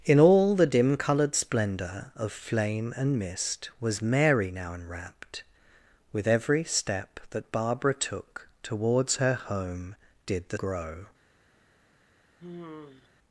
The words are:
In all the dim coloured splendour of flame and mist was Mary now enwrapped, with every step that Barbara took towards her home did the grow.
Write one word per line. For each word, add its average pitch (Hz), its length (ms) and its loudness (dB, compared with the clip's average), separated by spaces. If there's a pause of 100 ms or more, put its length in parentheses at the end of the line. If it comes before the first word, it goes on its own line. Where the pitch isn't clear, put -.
In 147 160 8
all 190 360 8
the 185 100 6
dim 131 320 4
coloured 143 380 0
splendour 98 800 -2
of 110 160 -4
flame 110 680 -4
and 135 220 0
mist - 500 -6 (100)
was 110 220 -2
Mary 123 480 2
now 90 240 -8
enwrapped, 87 680 -14 (680)
with 104 160 -2
every 117 360 2
step - 560 -6 (100)
that - 220 -8
Barbara 120 420 0
took - 560 -8 (140)
towards 120 540 0
her 131 180 0
home 92 600 -6 (300)
did 90 240 -4
the 104 80 -6
grow. 92 540 -8 (2250)